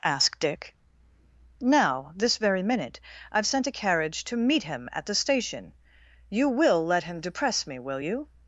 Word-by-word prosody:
asked - - +3
Dick. - - -4 0.8
'Now, 245 - +3
this 235 +4 +2
very 195 -3 +1
minute. 245 +5 -2 0.3
I've 215 0 +1
sent 270 +4 +1
a - - -2
carriage 165 -9 -1
to 240 - -5
meet 265 +6 +2
him 135 -6 -8
at - - -7
the 205 - -4
station. 205 - 0 0.6
You 265 +8 +2
will 270 - +4
let 175 +1 +1
him 170 0 -10
depress 205 - -1
me, 135 -3 -10
will 135 +2 -7
you?' 230 - -5
205 Hz, 170 wpm, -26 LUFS, 160-255 Hz, 0.8 s, will